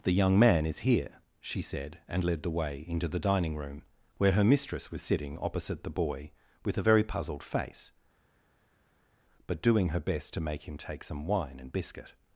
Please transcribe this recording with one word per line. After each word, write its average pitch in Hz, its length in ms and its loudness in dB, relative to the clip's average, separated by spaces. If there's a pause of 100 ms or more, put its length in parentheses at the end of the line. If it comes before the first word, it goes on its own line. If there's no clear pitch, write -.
"The 92 100 2
young 95 260 6
man 92 260 6
is 78 140 -2
here," 101 420 0 (180)
she - 220 -6
said, 76 460 -6
and 90 180 -2
led 85 180 0
the 87 80 -2
way 78 380 -2
into 85 200 -2
the 82 120 -2
dining 87 380 0
room, 71 240 -8 (340)
where 98 160 4
her 101 120 4
mistress 107 460 2
was 82 120 -6
sitting 73 380 -2
opposite 85 440 -4
the - 60 -6
boy 73 420 -4 (320)
with 104 140 -2
a 101 40 -2
very 110 220 6
puzzled 78 400 -4
face, - 480 -6 (1500)
but 82 160 -2
doing 107 280 4
her 85 100 0
best 80 340 -4
to 87 60 -4
make 76 280 -4
him 73 80 -8
take 76 260 -10
some 76 240 -6
wine 76 320 -2
and 65 140 -12
biscuit. - 400 -6 (240)